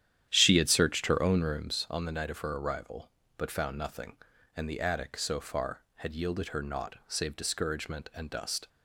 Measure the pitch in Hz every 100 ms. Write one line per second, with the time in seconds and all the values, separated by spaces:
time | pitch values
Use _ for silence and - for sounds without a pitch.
0 | _ _ _ - - 87 78 - 82 -
1 | - 80 87 92 80 73 76 - - 80
2 | 85 80 78 - 76 71 69 69 - 57
3 | - _ _ - 76 - 73 69 73 -
4 | 57 - - _ _ - 78 71 87 80
5 | 65 - - 73 - 73 65 - _ -
6 | 82 78 87 87 - 76 71 69 60 -
7 | _ - 78 73 78 - 82 76 - 78
8 | - - 78 - - - - _